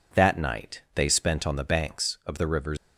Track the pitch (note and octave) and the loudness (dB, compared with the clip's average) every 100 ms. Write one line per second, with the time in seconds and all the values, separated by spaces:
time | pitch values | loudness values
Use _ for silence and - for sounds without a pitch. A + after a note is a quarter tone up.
0 | _ - F#2+ F2 C#2+ A1 - - _ - | _ 4 4 4 -4 -4 -10 -18 _ -2
1 | D2 - E2+ D2+ E2 C#2+ C#2+ E2 D2+ - | 2 2 2 0 -2 -4 0 0 -2 -4
2 | - - - D2 E2 D#2+ D2+ D2+ _ | -6 -6 -10 -4 -2 0 -2 -6 _